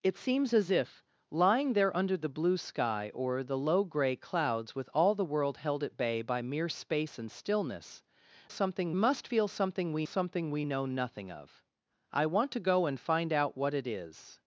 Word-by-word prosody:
It 190 - +2
seems 265 0 +1
as 210 -5 +4
if, 185 - +1 0.3
lying 215 - +4
there 195 -3 +3
under 190 +1 +1
the 155 -4 -5
blue 175 +5 +2
sky 105 -10 -2
or 130 +1 -2
the 135 +1 -3
low 160 +8 +3
grey 145 -8 0
clouds 115 -8 -2
with 135 -1 -6
all 175 +7 +6
the 200 -2 -1
world 145 -4 -1
held 145 -1 -2
at - - -4
bay 115 -1 -1
by 125 +1 -1
mere 145 +7 -2
space 155 -3 -3
and 115 -1 -7
stillness, 205 - -4 0.5
something 185 -3 -2
must 235 +9 +2
feel 220 -3 +2
something 190 -4 -2
we 155 0 -1
something 175 -1 -2
we 150 0 -2
know 135 -2 -1
nothing 125 -8 -4
of. 75 -1 -17 0.5
I 150 +2 +2
want 205 - +1
to 245 - -2
go 185 -2 +3
and 135 -4 -3
find 165 +2 0
out 145 -2 +2
what 140 +2 -1
it 135 -3 -2
is." 90 -8 -9
155 Hz, 195 wpm, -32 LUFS, 135-190 Hz, 0.5 s, all